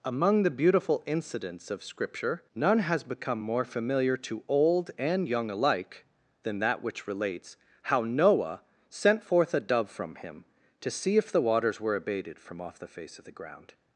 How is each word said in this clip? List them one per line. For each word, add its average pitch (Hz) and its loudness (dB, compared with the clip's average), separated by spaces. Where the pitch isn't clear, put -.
Among 170 2
the 185 4
beautiful 156 2
incidents 104 -4
of 98 -4
scripture - -6
none 180 4
has 165 0
become 127 -4
more 113 -2
familiar 131 0
to 113 -8
old 165 4
and 165 -2
young 117 -2
alike 104 -2
than 104 -4
that 110 -2
which - -6
relates 98 -6
how 131 2
Noah 117 2
"sent 214 2
forth 175 2
a 147 0
dove 113 0
from 82 -8
him 78 -14
to 127 -4
see 196 0
if 208 2
the 175 4
waters 113 2
were 107 0
abated 92 -4
from 87 -14
off 87 -10
the - -16
face 82 -12
of - -20
the - -18
ground." 76 -16